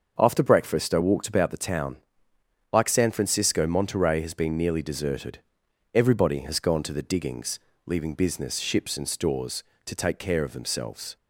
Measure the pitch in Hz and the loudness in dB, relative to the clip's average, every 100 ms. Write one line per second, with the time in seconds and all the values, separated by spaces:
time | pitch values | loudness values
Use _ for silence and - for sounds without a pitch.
0 | _ - 113 - 135 101 - 78 - 85 | _ 2 4 4 6 4 4 -2 2 2
1 | 87 101 - 101 85 - - 85 69 64 | 2 0 0 0 0 -2 -4 -2 -4 -8
2 | _ _ _ _ _ _ _ 110 113 - | _ _ _ _ _ _ _ 2 4 2
3 | 117 - 101 - 104 - 80 87 101 101 | 2 2 0 2 0 2 2 2 0 2
4 | 87 80 80 80 80 80 85 82 76 69 | 2 2 -2 -2 -2 0 0 0 -4 -4
5 | 73 69 - - _ _ _ _ _ 110 | -4 -4 -8 -14 _ _ _ _ _ 2
6 | 120 113 85 71 71 76 - 82 73 73 | 4 4 2 0 -4 -2 0 0 -2 -6
7 | 71 90 73 62 60 - _ _ - 85 | -2 -2 -2 -6 -8 -12 _ _ -4 -4
8 | 78 73 92 - 65 - - 101 - 73 | -4 0 -2 0 -6 -6 -2 -2 -2 -6
9 | 69 - 82 65 62 - - _ - - | -6 -2 -2 -2 -4 -8 -12 _ -12 -4
10 | 90 85 - 82 73 64 60 - 57 50 | -2 -2 -2 -2 -2 -6 -6 -6 -6 -10
11 | - - | -14 -14